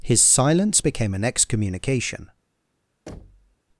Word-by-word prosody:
His 120 -3 +2
silence 165 +10 +4
became 115 - -4
an 95 +4 -6
excommunication. 115 0 -4
120 Hz, 80 wpm, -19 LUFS, 105-145 Hz, -, silence